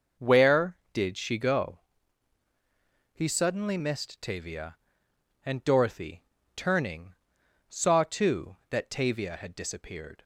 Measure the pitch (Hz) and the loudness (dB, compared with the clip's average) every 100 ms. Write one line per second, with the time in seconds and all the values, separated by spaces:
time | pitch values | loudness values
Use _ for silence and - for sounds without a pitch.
0 | _ _ 120 127 135 147 180 - _ - | _ _ 6 8 8 6 2 -8 _ -2
1 | 95 95 - 110 127 135 92 87 _ _ | -2 -4 -6 -2 0 0 -4 -10 _ _
2 | _ _ _ _ _ _ _ _ _ _ | _ _ _ _ _ _ _ _ _ _
3 | _ - 160 - 175 190 208 185 147 147 | _ -6 -2 0 0 0 -4 -2 -4 -4
4 | - - - 92 82 80 78 - _ _ | -8 -12 -8 -8 -8 -10 -10 -14 _ _
5 | _ _ _ _ 135 135 - 135 120 - | _ _ _ _ -8 -4 4 4 4 -2
6 | 82 85 _ _ _ - 180 185 117 80 | -12 -12 _ _ _ -6 -2 0 -2 -6
7 | 92 _ _ _ _ _ _ - - 165 | -14 _ _ _ _ _ _ -2 2 4
8 | 156 - 202 98 95 - _ 120 - - | 2 0 0 0 -6 -18 _ -6 -4 -2
9 | 127 113 95 82 92 87 82 90 - 90 | -2 -2 -6 -8 -12 -10 -10 -10 -12 -14
10 | 73 71 | -14 -16